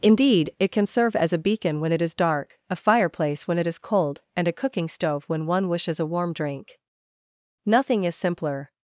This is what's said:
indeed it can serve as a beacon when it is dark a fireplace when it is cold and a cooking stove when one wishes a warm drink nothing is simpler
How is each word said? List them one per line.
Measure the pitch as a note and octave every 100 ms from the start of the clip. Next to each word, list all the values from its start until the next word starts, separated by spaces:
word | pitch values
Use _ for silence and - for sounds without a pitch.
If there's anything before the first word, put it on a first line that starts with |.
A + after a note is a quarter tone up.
indeed | G#3+ A3 C4+ G3 D3 _
it | F#3+
can | - G#3
serve | - A#3
as | G#3 E3
a | E3+
beacon | G3 G#3+ E3+ D3+
when | D#3+
it | E3
is | E3+
dark | - E3+ D3 C#3 _ _
a |
fireplace | F3 - A#3 F3 - D3+ D3 -
when | F3
it | E3+
is | E3
cold | - G#3 D3+ C#3+ _
and | - E3+
a |
cooking | - C4+ - E3
stove | - E3 D3 -
when | D#3+
one | D#3 F#3 F#3+
wishes | E3+ - D#3+
a | D#3+
warm | F3 F3
drink | D#3+ D3 C#3 - - _ _ _ _ _ _ _ _
nothing | - A3+ C4+ A3+
is | F3+
simpler | - F3+ F3 D#3 C#3 C#3+ _